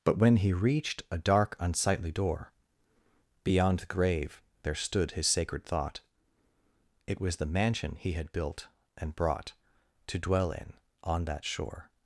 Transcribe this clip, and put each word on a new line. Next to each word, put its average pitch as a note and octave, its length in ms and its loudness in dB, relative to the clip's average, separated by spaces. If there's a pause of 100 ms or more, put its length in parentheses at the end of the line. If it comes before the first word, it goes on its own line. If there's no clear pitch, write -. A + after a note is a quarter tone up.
But D#2+ 140 4
when A2+ 200 6
he F#2+ 160 2
reached A#2+ 580 0
a F2 60 -4
dark G2 420 4
unsightly F2 520 0
door E2 400 -4 (920)
Beyond F#2 360 4
the - 60 -8
grave, F2+ 560 0 (220)
there D2+ 120 -2
stood - 360 0
his - 160 -4
sacred D#2 380 -2
thought. - 360 -4 (1040)
It G2 120 -4
was F2+ 180 -2
the - 80 -2
mansion F#2 540 0
he F#2 140 -4
had D#2 180 -6
built D2+ 360 -6 (300)
and D#2 180 -6
brought - 380 -2 (540)
To F#2+ 120 -6
dwell F#2 320 0
in, - 220 -12 (300)
on E2+ 220 0
that D2+ 200 -6
shore. - 460 -8 (140)